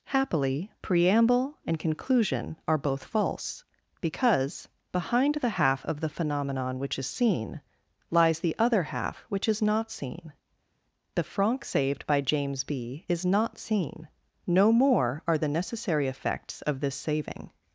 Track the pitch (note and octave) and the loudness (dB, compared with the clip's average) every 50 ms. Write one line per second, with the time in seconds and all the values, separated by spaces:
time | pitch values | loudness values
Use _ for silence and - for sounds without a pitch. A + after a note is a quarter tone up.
0 | _ - - C4+ C4+ - - D3+ C#3 C3+ C3 C#3+ F#3 - _ _ - - F3 E3+ | _ 0 0 0 2 2 2 2 2 2 0 -2 -4 -6 _ _ -2 2 4 4
1 | E3+ F3+ G3+ A3+ A#3 A3+ B3 B3 C4 C#4+ D4+ _ _ - E3 D#3 - D#3 D#3 - | 6 6 6 6 6 6 4 2 2 -2 -6 _ _ -4 -4 0 0 -2 -2 -2
2 | - - C4 B3 G#3+ - C#3 A2+ - - D#3+ _ _ - D#3+ D3 - C#3+ C3+ C#3 | 0 2 2 4 4 2 0 -2 -2 -6 -8 _ _ -2 -2 0 0 -2 -2 -2
3 | - - - A3 G3 C#3+ - - - - - - _ _ _ _ _ _ _ _ | -6 -2 -2 0 0 0 -2 -4 -8 -12 -12 -14 _ _ _ _ _ _ _ _
4 | - E3 - - B3+ B3 F#3 C3+ C3+ D3 - - - - _ _ _ _ - F3+ | -4 -4 -2 2 2 2 4 4 2 -2 -4 -12 -20 -20 _ _ _ _ -4 -4
5 | E3+ - A#3+ A#3+ C4+ D4 D4 D4+ - A#3 G3 - D#3 C3+ C3+ C3+ - - D#3 D3 | -2 0 0 2 2 2 0 0 -2 -2 0 2 2 2 2 0 -2 -4 -4 -2
6 | D#3+ D3+ - - E3 D3+ D3 C#3+ C#3+ C#3 C3+ C3 B2+ B2+ B2+ B2+ C#3 C#3 - - | -4 -4 -2 -2 -2 0 0 0 -2 -2 -2 -2 -2 -4 -4 -4 -4 -4 -4 -6
7 | - - - - A#3+ A#3 F3 A#2 A2 D#2+ D2+ D3+ _ _ _ _ _ _ _ _ | -6 -8 -2 0 2 2 2 0 -2 -6 -8 -10 _ _ _ _ _ _ _ _
8 | _ _ E3 E3+ E3 E3 D#3+ - - E3 - - A3+ A#3+ A#3 G3 D#3 - C#3 B2 | _ _ 2 4 4 4 2 2 -2 -2 0 2 2 2 2 0 0 -2 -4 -4
9 | G#2 - - - - _ G3+ G3 - A3+ G#3+ - G#3+ G#3 G#3+ A3 A3+ - - - | -4 -4 -6 -8 -8 _ -4 -2 0 -2 0 0 0 0 0 0 -2 -4 -10 -8
10 | - B2 - - - D3+ - _ _ _ _ _ _ _ _ _ _ _ _ _ | -8 -8 -8 -10 -12 -16 -20 _ _ _ _ _ _ _ _ _ _ _ _ _
11 | _ _ _ - D#3+ - - - G3 G#3+ B3+ C4 - - - D#3+ C3+ C3+ C#3 - | _ _ _ -4 -4 -2 -2 0 0 0 0 -2 -6 -2 0 0 0 0 -2 -4
12 | - - D3+ C#3+ C#3 - D3+ D3 C#3+ C#3 C#3 C3 - - D3 C3 A#2 A#2 C3 D#3+ | -2 0 0 0 0 0 -2 -2 -2 -2 -4 -6 -4 -4 -4 -4 -4 -6 -8 -10
13 | _ - F3 E3+ F3+ F3+ F#3+ G3+ A3+ - - - - - A3 G#3 E3 - - - | _ -4 -2 0 2 2 2 2 0 -2 -6 -12 -4 -2 0 0 0 -2 -6 -12
14 | E3+ - _ _ _ _ _ _ _ - E3+ F#3 G3+ A3 A#3 A#3 C4 C#4+ B3 D#3+ | -16 -16 _ _ _ _ _ _ _ 2 4 6 6 6 6 4 4 4 4 4
15 | B2+ A#2+ C3+ D#3 _ - D#3+ D3 D3+ D3 C#3+ E3 F#3 - A#3 A3 - F#3+ D#3+ D3 | 2 0 -2 -2 _ 0 0 2 2 0 0 -2 -2 -4 -8 -6 -2 0 0 0
16 | C#3 C3 B2+ - - A#2 - - _ - - - - D3+ C#3 C3+ C#3+ C#3 - - | 0 0 -4 -4 -4 -4 -4 -4 _ -14 -14 -6 -4 -4 -2 -2 -2 -4 -4 -4
17 | - D#3 D3+ D#3 D3+ - - - - - _ _ _ _ | -4 -2 -2 -2 -2 -6 -10 -12 -12 -14 _ _ _ _